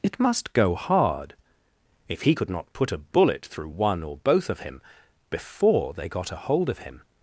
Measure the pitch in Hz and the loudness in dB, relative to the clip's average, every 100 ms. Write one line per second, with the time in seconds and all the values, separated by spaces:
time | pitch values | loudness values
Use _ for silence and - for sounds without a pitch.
0 | 196 - 240 233 - - 98 85 - 185 | -2 0 0 0 0 2 4 2 2 4
1 | 110 69 71 - _ _ _ _ _ _ | 4 0 -8 -18 _ _ _ _ _ _
2 | - - 143 156 - 87 - - 131 80 | -10 0 2 2 -2 -4 -8 -4 -4 -4
3 | 73 165 165 71 - - 78 78 104 90 | 0 4 4 2 -8 -12 -10 -2 0 0
4 | 80 73 - 175 - 95 - 65 - - | -4 -2 2 2 0 -8 -8 -14 -20 -20
5 | _ _ _ - - - 208 143 67 78 | _ _ _ -10 -10 2 4 4 0 -8
6 | 82 92 90 80 - 151 160 - - 64 | -6 -6 -6 -10 -2 0 0 -4 -10 -18
7 | _ _ | _ _